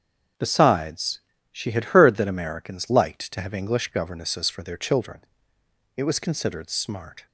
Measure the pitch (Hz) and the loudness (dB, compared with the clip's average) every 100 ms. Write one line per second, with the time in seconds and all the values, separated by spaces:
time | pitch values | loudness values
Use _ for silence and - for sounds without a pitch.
0 | _ _ _ _ - - 147 90 78 78 | _ _ _ _ -4 6 6 6 -2 -8
1 | - - _ _ _ - 127 113 113 190 | -10 -10 _ _ _ -8 -4 -4 4 8
2 | 147 101 101 92 82 82 - 92 - 123 | 8 6 -2 -2 -6 -8 -10 -12 2 4
3 | 80 - - - 92 101 98 120 - - | 4 -4 -10 -8 -6 -6 -2 -2 -2 -4
4 | 85 85 85 - 82 - 87 87 - 139 | -4 -8 -8 -4 -6 -6 -10 -10 0 0
5 | - - _ _ _ _ _ _ _ - | 0 -14 _ _ _ _ _ _ _ -6
6 | 143 143 - 151 - 85 80 - - 98 | -4 -2 -4 -2 -4 -6 -8 -8 -8 -10
7 | 82 - _ | -12 -18 _